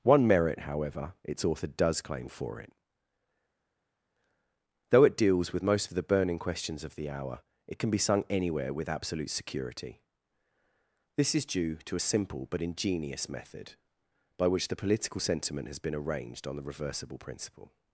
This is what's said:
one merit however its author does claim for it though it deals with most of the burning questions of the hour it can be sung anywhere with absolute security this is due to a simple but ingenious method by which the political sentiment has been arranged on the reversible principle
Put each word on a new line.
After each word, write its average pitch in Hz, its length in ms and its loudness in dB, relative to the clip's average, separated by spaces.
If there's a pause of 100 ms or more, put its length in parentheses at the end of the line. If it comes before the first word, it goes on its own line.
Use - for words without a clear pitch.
one 131 220 8
merit 87 360 6
however 73 520 -6 (100)
its 73 220 -4
author 82 220 0
does 82 340 2
claim 65 260 -8
for 55 320 -8
it - 140 -18 (2250)
though 127 120 12
it - 140 6
deals 92 360 4
with 90 120 -2
most 101 260 2
of 87 60 -4
the 90 60 2
burning 92 360 2
questions 82 460 -6
of 73 100 -10
the 76 160 -6
hour 67 300 -8 (260)
it - 140 -12
can 120 100 0
be 104 80 2
sung 101 320 2
anywhere 82 420 -2
with 73 160 -6
absolute 78 420 -6
security - 680 -8 (1160)
this 147 180 2
is 151 120 0
due 80 400 -2
to 95 100 -4
a 87 40 -2
simple 85 520 -2
but 85 120 -2
ingenious 85 680 -4
method - 460 -14 (600)
by 90 120 2
which 90 180 0
the 92 100 -4
political 98 440 -2
sentiment 73 480 -4
has 69 120 -12
been 76 160 -4
arranged 71 520 -6
on 69 80 -6
the 71 80 -8
reversible 67 560 -8
principle - 560 -16 (200)